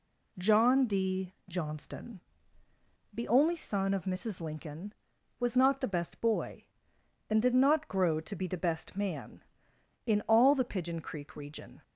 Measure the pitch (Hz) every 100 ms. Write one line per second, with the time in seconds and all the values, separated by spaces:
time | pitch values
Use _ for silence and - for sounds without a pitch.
0 | _ _ _ - 180 214 240 262 247 196
1 | 190 185 185 _ - 170 151 151 - 147
2 | - 196 _ _ _ - - _ _ _
3 | _ 208 240 247 311 349 - 202 196 196
4 | 190 185 226 190 160 151 151 151 202 -
5 | _ _ _ _ 240 247 262 269 226 175
6 | 170 - 226 202 120 - _ _ _ _
7 | _ _ _ 220 247 247 269 311 - 190
8 | 180 156 - 165 180 175 175 160 - 190
9 | 202 151 113 156 _ _ _ _ _ _
10 | - 208 - 220 262 269 247 190 170 165
11 | - 151 143 151 143 - 101 143 _